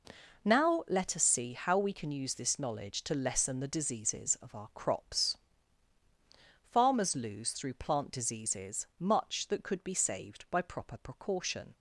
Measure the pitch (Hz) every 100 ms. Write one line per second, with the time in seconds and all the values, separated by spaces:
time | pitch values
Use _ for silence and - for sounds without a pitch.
0 | - - - - 202 240 330 339 - 185
1 | 185 160 - - 123 123 - 190 202 196
2 | 151 143 131 - 123 - 135 110 101 -
3 | - 147 127 - - 131 139 160 143 117
4 | 104 - - - 117 107 107 - - 107
5 | _ - - - _ _ _ _ _ _
6 | _ _ _ - - _ _ 240 254 254
7 | 190 135 117 101 117 - 135 123 - 147
8 | 135 135 113 113 110 101 95 113 - _
9 | 180 214 - - - 202 - 185 - 185
10 | - 180 101 - - 180 - - - 123
11 | - - - 185 - 101 - -